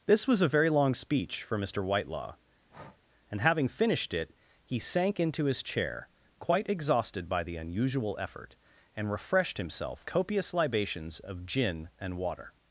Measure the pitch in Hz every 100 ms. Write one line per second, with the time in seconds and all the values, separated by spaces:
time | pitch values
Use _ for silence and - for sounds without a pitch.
0 | - 214 - 220 165 147 160 151 139 123
1 | - 143 87 - - 107 98 101 95 98
2 | 71 76 53 - _ _ _ - - -
3 | _ _ _ 104 143 160 127 - 233 160
4 | - 85 82 _ _ _ _ 120 - 180
5 | 190 202 165 147 143 127 - 117 78 58
6 | - _ _ _ - 175 208 196 147 123
7 | 110 98 87 90 90 82 82 90 127 135
8 | 107 - 92 - - - _ _ _ -
9 | 104 101 - 190 175 - 85 - 67 65
10 | - 175 180 202 - 175 151 110 101 85
11 | 80 - - 92 90 135 113 82 80 _
12 | 95 90 90 - - _ _